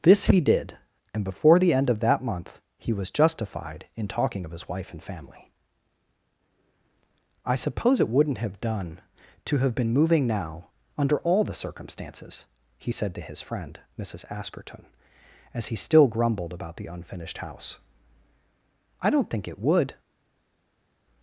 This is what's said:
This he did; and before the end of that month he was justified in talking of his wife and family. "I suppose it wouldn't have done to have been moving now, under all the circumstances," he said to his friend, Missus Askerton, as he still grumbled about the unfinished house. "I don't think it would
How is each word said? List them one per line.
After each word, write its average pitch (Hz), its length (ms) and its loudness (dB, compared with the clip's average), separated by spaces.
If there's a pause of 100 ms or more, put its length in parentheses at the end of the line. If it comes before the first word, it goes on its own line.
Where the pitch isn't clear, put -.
This 196 220 8
he 190 160 6
did; 107 360 0 (360)
and 107 100 -2
before 151 360 4
the 180 140 4
end 131 160 2
of 110 100 0
that 117 240 2
month 95 360 -6 (180)
he - 160 -4
was 98 180 -4
justified 87 840 -2
in 107 120 -6
talking 110 380 -2
of 80 80 -8
his 82 180 -12
wife 92 240 -6
and 82 100 -14
family. - 480 -14 (2000)
"I 127 80 2
suppose 233 440 2
it 131 100 2
wouldn't 135 280 2
have 104 240 -4
done 98 400 -4 (440)
to 147 120 0
have 123 180 0
been 117 200 0
moving 156 320 4
now, 90 420 -4 (300)
under 143 220 2
all 170 220 2
the 101 120 -4
circumstances," - 920 -10 (320)
he - 160 -4
said 101 240 -2
to 90 60 -8
his 78 200 -8
friend, 85 380 -8 (180)
Missus 95 320 -6
Askerton, - 580 -10 (680)
as 127 140 -4
he 113 100 -2
still 151 320 6
grumbled 107 440 0
about 87 220 -10
the 85 140 -10
unfinished 87 480 -10
house. - 420 -10 (1200)
"I 202 100 2
don't 277 200 0
think 101 160 -4
it 87 140 -10
would 143 340 2 (1300)